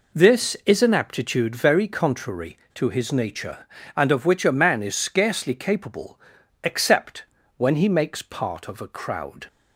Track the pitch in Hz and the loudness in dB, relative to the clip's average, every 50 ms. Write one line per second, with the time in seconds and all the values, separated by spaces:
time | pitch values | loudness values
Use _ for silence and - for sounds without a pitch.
0 | _ _ _ 160 175 208 254 226 - - - - _ - 208 190 240 233 214 156 | _ _ _ 6 6 6 6 4 0 -6 -8 -2 _ 2 4 4 4 4 4 2
1 | - _ - - 123 - - 131 117 113 117 120 - 151 147 180 220 208 - - | 0 _ -6 -8 -6 -2 0 0 0 0 -2 2 4 4 4 4 0 -2 -2 -2
2 | 170 151 120 - - 123 98 85 82 82 - _ _ _ _ - - 117 - 127 | 0 0 0 -2 -6 -10 -8 -8 -10 -12 -14 _ _ _ _ -2 -2 -2 0 -2
3 | 117 - 143 131 117 107 - - - 85 - - - _ - - - - - - | -4 -2 -2 -2 -2 -4 -8 -10 -12 -12 -12 -14 -18 _ -20 -20 -20 -8 -2 0
4 | 143 135 147 123 - 170 185 180 - 175 131 135 160 180 147 110 104 101 - - | 2 2 2 2 2 0 0 2 2 0 2 4 2 2 2 -2 -4 -6 -6 -6
5 | - - _ 190 202 226 202 - - - 127 - - 190 208 190 - 113 - 80 | -6 -2 _ 0 0 0 -2 -4 -6 -6 -6 -6 -2 -2 -2 -2 -4 -10 -12 -12
6 | - - - _ - - _ _ _ _ _ _ - 170 - - - - 214 - | -14 -14 -16 _ -20 -20 _ _ _ _ _ _ -6 -6 -4 -2 2 2 2 2
7 | - - _ - - _ _ _ _ _ _ _ 123 131 156 147 185 214 185 160 | 2 -10 _ -20 -20 _ _ _ _ _ _ _ 0 2 2 2 2 2 2 2
8 | 156 156 - - - _ - - 127 95 85 80 - - 98 - 107 - - - | 0 -2 -6 -14 -14 _ -8 -6 -6 -6 -6 -10 -12 -14 -12 -12 -14 -14 -14 -12
9 | - - 104 85 73 69 - - - - _ _ _ _ _ | -8 -6 -6 -6 -8 -10 -14 -18 -20 -20 _ _ _ _ _